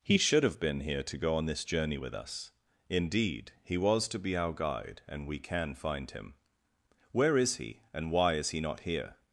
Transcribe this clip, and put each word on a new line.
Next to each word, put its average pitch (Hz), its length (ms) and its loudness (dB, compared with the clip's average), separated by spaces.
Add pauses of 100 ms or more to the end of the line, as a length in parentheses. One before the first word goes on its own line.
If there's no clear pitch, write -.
He 202 140 6
should 143 260 6
have 98 160 2
been 73 220 0
here 71 220 -2
to - 140 -8
go 80 180 2
on 80 100 0
this 78 180 -2
journey 78 340 0
with 64 180 -6
us; - 380 -10 (380)
indeed, 90 640 0 (120)
he 90 140 -2
was 107 320 2
to 113 100 -6
be 92 160 -2
our 85 180 -2
guide 65 540 -6
and 71 200 -8
we 73 120 -4
can 82 360 -4
find 71 340 -6
him. 50 260 -12 (760)
Where 139 260 4
is 127 200 2
he 57 240 -10 (120)
and 80 180 -2
why 87 220 4
is 76 160 0
he 80 120 -2
not 78 200 -4
here?" 82 340 -4 (180)